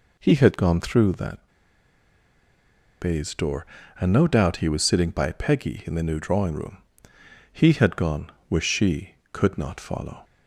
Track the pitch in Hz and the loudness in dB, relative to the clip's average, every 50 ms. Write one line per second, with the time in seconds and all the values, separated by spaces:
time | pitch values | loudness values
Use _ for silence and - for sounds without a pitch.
0 | _ _ _ _ - 196 180 139 135 101 - - 101 87 85 85 - - - 123 | _ _ _ _ 2 4 4 6 6 4 4 4 2 2 2 2 0 0 2 4
1 | 110 98 87 - - - - - _ _ _ _ _ _ _ _ _ _ _ _ | 4 4 0 -2 -8 -10 -10 -14 _ _ _ _ _ _ _ _ _ _ _ _
2 | _ _ _ _ _ _ _ _ _ _ _ _ _ _ _ _ _ _ _ _ | _ _ _ _ _ _ _ _ _ _ _ _ _ _ _ _ _ _ _ _
3 | - 87 85 78 76 - - - 90 76 69 73 - - - - - - _ - | -4 -2 -2 -2 -4 -8 -6 -6 -4 -4 -4 -6 -8 -14 -20 -20 -20 -20 _ -4
4 | 92 90 95 127 175 160 - 113 98 85 - - 92 80 76 76 - - - 90 | 0 2 4 4 4 4 4 2 2 2 0 -2 -2 -2 -2 -2 0 0 2 2
5 | 87 82 - - 71 76 87 _ - - 147 139 - 80 64 107 - - 82 82 | 0 0 0 -4 -4 -4 -4 _ -2 -2 -2 0 -2 -8 -10 -8 -10 -8 -6 -4
6 | 82 80 80 78 - - 87 101 101 87 76 76 - - - - _ _ _ _ | -2 -2 -4 -4 -2 -2 -2 0 0 -2 -4 -6 -8 -10 -14 -18 _ _ _ _
7 | - _ _ _ - - - - - _ _ - 160 165 156 - 117 92 - - | -20 _ _ _ -20 -20 -20 -20 -20 _ _ 4 4 4 6 4 2 2 2 -2
8 | 92 82 76 76 78 - _ _ _ _ - 82 - - - - 110 95 78 71 | -4 -2 -2 -6 -8 -12 _ _ _ _ -2 -2 0 -2 -2 0 0 0 0 -2
9 | - - _ _ _ _ - - - 98 - - 76 67 - - - - - - | -6 -14 _ _ _ _ -4 0 0 0 0 -2 -8 -8 -10 -14 -10 -10 -8 -8
10 | - - - - - _ _ _ _ | -8 -12 -14 -18 -20 _ _ _ _